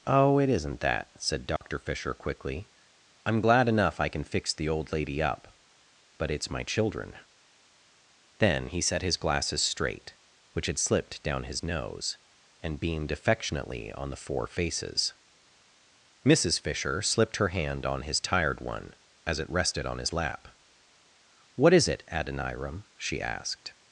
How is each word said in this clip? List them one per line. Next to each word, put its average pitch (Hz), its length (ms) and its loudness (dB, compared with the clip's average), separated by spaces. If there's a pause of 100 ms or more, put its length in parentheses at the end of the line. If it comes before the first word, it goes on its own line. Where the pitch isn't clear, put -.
"Oh, 139 320 6
it 139 100 4
isn't 76 320 0
that!" 60 360 0
said 65 280 -2
Doctor - 320 -4
Fisher, - 360 -4
quickly, 69 560 -6 (560)
"I'm 110 160 4
glad 117 280 6
enough 104 320 4
I 76 80 2
can 76 160 -2
fix - 300 -2
the 78 140 -2
old 78 240 0
lady 76 300 0
up; - 360 -2 (600)
but 76 120 -2
it's 73 200 -4
my 64 140 -4
children." 57 520 -2 (1200)
Then 67 300 4
he 87 160 -4
set 87 200 0
his 90 160 0
glasses 73 440 0
straight, - 520 -4 (400)
which - 140 -2
had 80 100 -2
slipped - 460 0
down 67 200 -2
his 65 200 -8
nose, 58 540 -4 (440)
and 78 180 -4
beamed 78 300 -2
affectionately 65 840 -2
on 69 180 -6
the 64 40 -6
four 64 300 -4
faces. - 680 -4 (1120)
Missus 123 360 4
Fisher 76 420 -2
slipped - 360 2
her 104 100 2
hand 71 380 -2
on 67 160 0
his 71 180 -2
tired 78 400 0
one, 53 340 -8 (320)
as 78 140 -2
it 78 100 -6
rested 80 360 0
on 62 120 -4
his 62 160 -6
lap. 82 340 -4 (1080)
"What 160 180 8
is 160 140 8
it, 71 200 -2
Adoniram?" 69 800 -4 (100)
she - 240 -6
asked. - 540 -8 (180)